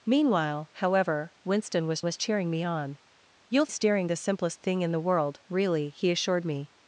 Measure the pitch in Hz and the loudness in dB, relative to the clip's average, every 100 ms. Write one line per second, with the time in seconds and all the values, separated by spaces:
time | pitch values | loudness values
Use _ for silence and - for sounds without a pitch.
0 | - 277 294 185 151 147 156 - 185 190 | 2 2 4 2 2 -4 -8 -2 2 2
1 | 180 151 156 _ 180 202 - 175 160 160 | 2 -2 -4 _ -2 -2 0 -2 0 -2
2 | 170 - - 214 170 165 175 165 139 143 | -2 -4 -2 -2 0 -2 -2 -4 -6 -10
3 | _ _ _ _ _ 262 302 - 214 202 | _ _ _ _ _ 0 0 0 2 2
4 | 175 170 - 196 170 - - 185 170 165 | 0 -2 -2 -2 -2 -2 -2 0 0 0
5 | 170 175 147 143 _ 180 196 160 147 - | 0 0 0 -4 _ -2 0 0 -2 -2
6 | 180 170 - 175 170 143 143 _ | 0 0 0 -2 -2 -4 -8 _